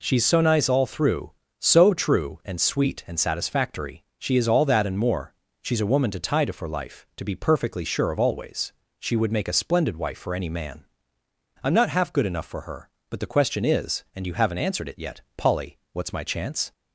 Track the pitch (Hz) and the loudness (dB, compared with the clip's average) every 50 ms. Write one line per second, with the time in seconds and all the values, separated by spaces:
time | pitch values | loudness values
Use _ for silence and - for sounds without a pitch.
0 | - - 131 123 - - - 165 165 160 156 156 135 - 127 135 131 - - - | 0 0 0 2 2 4 4 4 4 4 4 2 2 2 2 2 2 0 0 0
1 | 151 127 90 71 69 - _ _ _ _ _ _ - - - 165 180 208 185 - | 2 2 2 0 -4 -10 _ _ _ _ _ _ 0 6 8 8 8 8 6 2
2 | - - 135 92 76 71 87 - _ - 90 82 - - - 139 139 135 - - | 2 2 2 2 2 -2 -8 -10 _ -8 -4 -2 -2 -2 2 2 0 0 0 -6
3 | - - 85 82 - 87 80 82 - - - 139 131 - - - 76 69 71 - | -10 -8 -4 -2 -2 0 -2 -2 -4 -2 0 -2 -2 -2 -4 -6 -6 -6 -8 -14
4 | _ _ _ _ - - 131 123 117 113 113 131 151 143 123 107 101 98 92 98 | _ _ _ _ -2 2 2 2 4 4 4 4 4 4 2 2 2 0 0 0
5 | 113 123 95 71 67 - _ _ _ _ _ _ _ - 123 107 107 101 127 143 | 2 2 0 0 -2 -8 _ _ _ _ _ _ _ -4 -2 0 2 2 2 2
6 | 135 107 90 90 - - 143 160 151 104 90 - 87 80 78 73 67 64 - - | 2 0 -2 -4 -4 -2 -2 0 0 -2 -4 -6 -6 -6 -6 -6 -6 -8 -14 -20
7 | - _ _ - 98 101 95 - - - 160 - - 113 - 92 85 - - - | -20 _ _ -8 -6 -6 -6 -2 2 2 2 2 2 -4 -4 -4 -6 -4 -2 0
8 | 120 85 78 90 117 127 76 69 57 - - - - - _ _ _ _ _ _ | 0 0 0 0 0 0 0 -4 -10 -10 -8 -8 -8 -8 _ _ _ _ _ _
9 | - - 120 110 113 107 110 110 98 - 90 - - _ 170 180 165 117 85 80 | -4 -2 0 0 0 0 0 -2 -2 -2 -2 -2 0 _ 2 2 2 0 0 -2
10 | 82 73 67 - - 92 90 92 92 80 82 85 78 73 65 - - _ _ _ | -4 -6 -6 -6 -6 -4 -4 -2 -2 -2 -2 -4 -6 -6 -10 -14 -20 _ _ _
11 | _ _ _ _ _ _ _ _ _ _ _ _ - 135 160 - 240 165 127 180 | _ _ _ _ _ _ _ _ _ _ _ _ -2 2 2 2 2 2 0 -2
12 | 180 - - 147 113 95 87 82 - - - 80 - - 76 67 - _ _ _ | -2 2 0 0 0 2 0 -2 -4 -6 -10 -10 -8 -8 -12 -12 -14 _ _ _
13 | _ _ - 101 101 - - 143 139 - - 107 101 143 156 90 - - - - | _ _ -6 -6 -6 0 2 2 2 2 0 -2 0 2 0 0 0 -4 -8 -8
14 | - _ _ 95 92 90 85 117 113 92 87 90 135 190 185 - 80 73 - - | -8 _ _ -6 -6 -4 0 2 0 2 2 -2 -2 -2 -2 -4 -6 -8 -8 -8
15 | 80 71 60 - _ _ _ - - 143 101 76 69 71 - _ _ _ _ 87 | -10 -10 -10 -12 _ _ _ 0 2 2 2 2 -4 -8 -12 _ _ _ _ -6
16 | 87 - - 80 73 - - 82 87 123 156 - - - _ _ _ _ | -6 -4 -6 -6 -6 -4 -6 -4 -6 -6 -6 -6 -8 -8 _ _ _ _